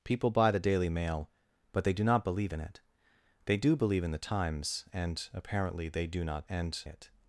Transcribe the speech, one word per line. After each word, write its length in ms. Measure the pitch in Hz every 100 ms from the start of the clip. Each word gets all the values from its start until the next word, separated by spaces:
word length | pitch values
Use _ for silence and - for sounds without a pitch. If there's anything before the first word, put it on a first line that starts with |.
People 280 | - 123 123
buy 180 | 113 113
the 100 | 101
DAILY 300 | 98 95 90
MAIL, 400 | 85 85 80 76 _ _ _ _
but 120 | 101
they 100 | 98
do 100 | 92
not 200 | 107 120
believe 300 | 95 90 98
in 60 | 78
it. 220 | 78 - _ _ _ _ _ _
They 120 | - 104
do 180 | 139
believe 280 | 156 110 95
in 80 | 85
the 60 | 78
TIMES, 680 | - 104 85 78 71 - -
and 380 | 92 87 80 -
(apparently) 580 | 95 - 104 92 85 82
they 180 | 82 85
do 160 | 90
not 260 | 82 76 -
and 380 | 90 85 78
it. 260 | 76 78 - _